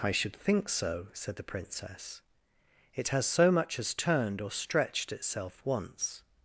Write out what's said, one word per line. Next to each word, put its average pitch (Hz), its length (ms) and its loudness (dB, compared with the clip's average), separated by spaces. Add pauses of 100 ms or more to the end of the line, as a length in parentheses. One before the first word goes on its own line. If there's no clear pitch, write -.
"I 101 80 2
should - 240 -2
think 202 360 2
so," 87 420 -2
said - 280 -8
the 98 60 -10
Princess; - 760 -10 (760)
"it 127 140 -2
has 135 160 2
so 175 240 8
much 170 300 2
as 113 140 -4
turned 113 480 2
or 101 100 -6
stretched - 640 -2
itself - 520 -6
once." - 560 -4 (240)